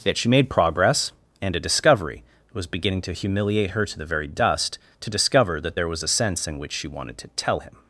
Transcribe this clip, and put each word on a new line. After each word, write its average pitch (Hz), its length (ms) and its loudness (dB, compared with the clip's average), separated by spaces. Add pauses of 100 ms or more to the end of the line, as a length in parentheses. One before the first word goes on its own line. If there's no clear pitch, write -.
Yet 95 140 0
she - 120 0
made 131 200 6
progress, 90 640 2 (300)
and 95 140 -4
a 85 40 0
discovery. 90 640 2 (260)
It - 60 -20
was 95 120 -6
beginning 95 360 -2
to 95 100 -8
humiliate 101 580 0
her 107 140 0
to - 120 -12
the 78 80 -8
very 78 220 -2
dust 82 500 0 (220)
to - 100 -8
discover 101 520 2
that 82 160 -4
there 85 140 0
was 80 140 -4
a 80 40 -6
sense 98 400 0
in 73 120 -8
which 71 140 -8
she - 140 -8
wanted 69 320 -10
to - 100 -18
tell - 320 -2
him! - 180 -14 (140)